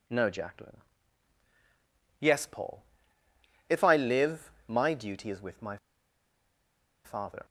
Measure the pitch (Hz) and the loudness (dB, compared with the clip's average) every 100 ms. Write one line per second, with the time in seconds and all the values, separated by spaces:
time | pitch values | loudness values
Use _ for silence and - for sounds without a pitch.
0 | _ 120 110 92 87 - - - _ _ | _ 0 0 -2 -10 -12 -20 -20 _ _
1 | _ _ _ _ _ _ _ _ _ _ | _ _ _ _ _ _ _ _ _ _
2 | _ _ 147 143 - - - - _ _ | _ _ 4 4 0 -10 -10 -12 _ _
3 | _ _ _ _ _ _ _ 160 190 156 | _ _ _ _ _ _ _ 4 6 6
4 | 123 127 147 160 - - - 113 147 147 | 4 2 2 -2 -16 -20 -4 0 0 -2
5 | 107 98 110 95 95 - 107 101 _ _ | -6 -8 -8 -8 -10 -12 -12 -12 _ _
6 | _ _ _ _ _ _ _ _ _ _ | _ _ _ _ _ _ _ _ _ _
7 | - 110 98 - - | -12 -8 -8 -12 -16